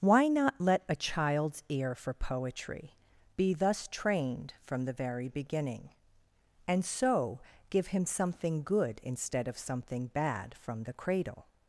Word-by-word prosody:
Why 215 +9 +9
not 295 -3 +4
let 185 +1 +4
a 155 - +3
child's 150 0 +1
ear 135 -3 0
for 130 +1 -6
poetry 130 +5 -6 0.4
be 185 0 +4
thus 195 +4 +2
trained 140 - -1
from 130 -2 -3
the 130 -2 -4
very 125 -1 -3
beginning 140 -3 -4 0.7
and 180 +1 +3
so 245 - +2 0.3
give 190 -2 +2
him 190 -2 +1
something 170 -4 0
good 145 - +2
instead 125 0 -2
of 125 - -5
something 125 -1 -4
bad 145 +3 -2
from 115 -2 -8
the 125 +2 -8
cradle? 180 +3 -2
150 Hz, 145 wpm, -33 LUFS, 130-185 Hz, 0.7 s, Why